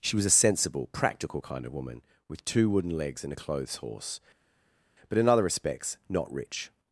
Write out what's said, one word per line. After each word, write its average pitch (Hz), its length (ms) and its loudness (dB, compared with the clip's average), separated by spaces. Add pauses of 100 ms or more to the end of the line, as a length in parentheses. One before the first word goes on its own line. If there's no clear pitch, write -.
She - 140 -2
was 104 100 2
a 101 60 4
sensible, 78 560 4
practical - 540 -2
kind 64 240 -8
of 62 80 -10
woman, 64 300 -10 (240)
with 78 160 -12
two 113 260 4
wooden 87 280 0
legs 73 260 -6
and 71 80 -8
a 71 40 -6
clothes 71 440 -6
horse; - 440 -10 (880)
but 104 100 2
in 117 100 6
other 120 140 6
respects - 540 -4 (120)
not 73 240 -2
rich. - 380 -10 (200)